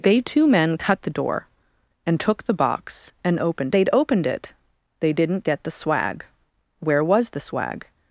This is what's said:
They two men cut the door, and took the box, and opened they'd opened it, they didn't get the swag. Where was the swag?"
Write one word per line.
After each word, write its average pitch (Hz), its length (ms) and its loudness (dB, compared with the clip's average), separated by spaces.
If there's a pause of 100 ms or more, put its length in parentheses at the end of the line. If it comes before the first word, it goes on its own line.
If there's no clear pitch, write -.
They 208 180 4
two 302 280 2
men 165 320 4
cut - 240 0
the - 140 -4
door, - 300 -4 (600)
and 165 120 0
took - 260 -2
the 214 100 0
box, - 560 -4 (120)
and 175 160 0
opened 160 360 -2
they'd 196 280 2
opened 247 260 0
it, - 300 -6 (440)
they 156 140 0
didn't 165 300 0
get 147 200 -2
the 143 80 -6
swag. - 540 -4 (540)
Where 151 260 0
was 214 240 2
the 139 120 -8
swag?" - 460 -8 (240)